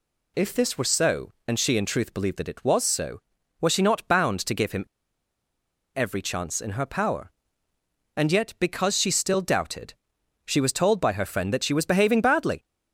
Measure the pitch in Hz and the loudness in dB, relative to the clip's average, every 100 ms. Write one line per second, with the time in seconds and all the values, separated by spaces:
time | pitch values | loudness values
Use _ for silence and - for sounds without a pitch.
0 | _ _ _ - 202 - 247 - - - | _ _ _ -4 -2 0 -2 0 0 2
1 | 160 78 64 _ - 117 - 113 101 131 | 2 0 -6 _ -4 -2 2 0 0 -2
2 | 110 - 98 90 87 - 123 202 - - | -2 -2 -2 -2 -8 -4 0 2 2 -2
3 | 76 62 _ _ _ _ 165 - 196 220 | -4 -8 _ _ _ _ 0 4 2 2
4 | _ 180 147 95 - 110 104 98 95 _ | _ 2 2 -2 -4 -2 -2 -2 -8 _
5 | _ _ _ _ _ _ _ _ _ - | _ _ _ _ _ _ _ _ _ -6
6 | 117 98 - 90 87 - - 104 135 - | -4 -4 -4 -4 -4 -6 -6 -6 -4 -2
7 | 208 87 - _ _ _ _ _ _ _ | -2 -2 -8 _ _ _ _ _ _ _
8 | _ - 151 185 226 - 175 - 196 - | _ -2 2 2 0 -4 -4 0 -2 0
9 | 196 - - 190 180 110 82 - - - | 0 0 0 -2 2 0 0 -10 -14 -20
10 | _ _ _ _ - 147 131 - 185 214 | _ _ _ _ -2 0 0 2 2 4
11 | 120 98 95 98 92 123 - 143 - 185 | 2 0 -4 -2 -2 -2 0 -2 2 2
12 | 208 233 247 311 170 82 _ _ _ | 4 4 4 2 0 -4 _ _ _